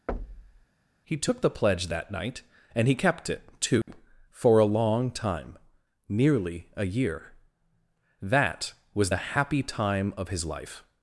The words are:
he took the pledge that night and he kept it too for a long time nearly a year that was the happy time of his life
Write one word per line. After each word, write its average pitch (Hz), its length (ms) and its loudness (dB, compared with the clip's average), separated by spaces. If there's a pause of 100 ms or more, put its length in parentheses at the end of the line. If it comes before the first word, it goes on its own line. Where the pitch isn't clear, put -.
(1040)
he 160 100 -4
took 247 260 -2
the 156 80 4
pledge 92 380 2
that 82 240 -6
night 85 300 -6 (320)
and 117 140 4
he 135 80 4
kept 175 360 0
it - 140 -6 (160)
too - 320 0 (400)
for 113 260 4
a 110 80 8
long 113 460 2
time 85 480 -6 (500)
nearly 101 680 2
a 107 100 -2
year 98 480 -4 (880)
that 104 520 -2 (220)
was 101 160 2
the 95 100 0
happy 139 460 -2
time 101 540 -2
of 95 120 -8
his 85 160 -6
life 71 380 -10 (200)